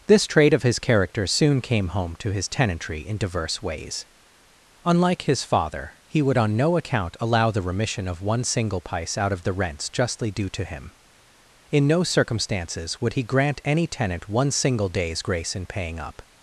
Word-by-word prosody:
This 210 -1 +8
trait 155 -1 +6
of 155 - +4
his 120 -3 +3
character 105 -4 +2
soon 145 - +4
came 110 -7 0
home 85 -2 -4
to 115 -5 -4
his 95 -2 -2
tenantry 80 -4 -2
in 105 +1 -5
diverse 85 -6 -3
ways. - - -7 0.8
Unlike 175 +1 +3
his 145 -5 +1
father, - - -2
he 155 - +1
would 135 -2 +3
on 110 -2 +2
no 160 +8 +3
account 115 - -2
allow 115 -1 +3
the 110 - -1
remission 95 +2 -3
of 90 -2 -6
one 110 +5 -1
single 110 -7 0
pice 80 - -5
out 100 0 0
of 95 -3 -4
the 100 - -1
rents 90 -7 -3
justly 120 -2 -2
due 100 -1 -4
to 95 +1 -6
him. 80 -6 -13 0.8
In 145 -1 +4
no 165 +4 +4
circumstances 100 - -1
would 115 -1 -1
he 135 - -1
grant 135 +4 +1
any 160 +3 +2
tenant 90 - -4
one 125 +7 +1
single 120 -9 +2
day's 80 -2 -2
grace 85 +5 -3
in 90 -4 -7
paying 85 -4 -7
up. 75 - -12
110 Hz, 190 wpm, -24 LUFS, 90-130 Hz, 0.8 s, This